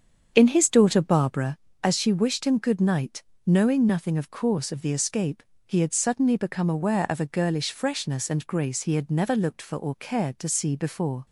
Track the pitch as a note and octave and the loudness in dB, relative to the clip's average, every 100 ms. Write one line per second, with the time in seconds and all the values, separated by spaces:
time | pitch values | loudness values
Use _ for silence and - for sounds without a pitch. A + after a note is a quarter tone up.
0 | _ _ _ - A#3+ D4+ - A#3+ G3+ G3 | _ _ _ 6 6 4 4 6 6 4
1 | D#3+ E3 C#3 - C3 D3 - _ F#3 F3+ | 2 2 2 -2 -4 -6 -18 _ -2 0
2 | A3+ F3+ A#3+ - C#4 B3+ B3 F#3+ F#3+ F3 | 0 2 0 0 0 0 0 0 2 0
3 | C3 - _ _ - F#3 A3+ C#4 A3+ F3+ | -4 -10 _ _ 2 4 4 4 2 2
4 | - D#3 D3 - A#3 F#3 - D3+ D3 C#3+ | -2 -4 -4 -4 -2 -2 -4 -6 -4 -2
5 | - A3+ E3+ - _ - _ F3+ E3 - | -2 -2 -4 -6 _ -20 _ 0 0 0
6 | - B3 C4 A#3 F#3 - F3 D#3+ F#3+ G#3+ | -2 0 0 2 -2 -2 -2 0 0 0
7 | - D#3+ D3+ - F3 D#3+ - - C4+ C#4+ | -2 -2 -2 -2 0 0 -4 -4 -4 -4
8 | - C3+ - D3+ - F3 C#3 C3 - D3+ | -4 -4 -2 -4 -2 -2 -2 -4 -2 -2
9 | C#3+ D#3 G3+ A#3+ E3 - - - D3+ C3+ | 0 0 0 0 0 -4 -10 -6 -6 -8
10 | - B3 D3+ F3+ D#3+ - D#3 C#3+ D#3+ - | -6 -2 -2 -4 -6 -2 -2 -2 -4 -4
11 | E3 B2+ C3+ | -4 -4 -10